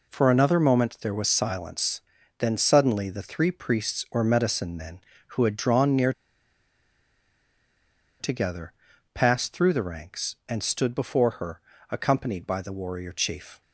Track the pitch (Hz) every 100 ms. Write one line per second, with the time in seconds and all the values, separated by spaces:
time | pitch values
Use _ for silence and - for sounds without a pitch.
0 | _ - 131 127 139 175 147 123 117 -
1 | 110 104 104 - 113 95 85 80 - -
2 | _ _ _ _ 117 110 - 147 135 104
3 | 98 98 - - 170 - - 113 - -
4 | - 120 113 117 113 - 90 85 80 87
5 | _ _ _ - 113 104 131 120 139 135
6 | 127 135 _ _ _ _ _ _ _ _
7 | _ _ _ _ _ _ _ _ _ _
8 | _ _ - 123 95 87 80 _ _ _
9 | _ - 123 120 - - 180 151 90 80
10 | 82 - - - - 117 - - 127 127
11 | 127 139 120 - 85 82 _ _ _ 120
12 | - 135 127 95 87 92 95 98 92 90
13 | 90 82 - 78 - - _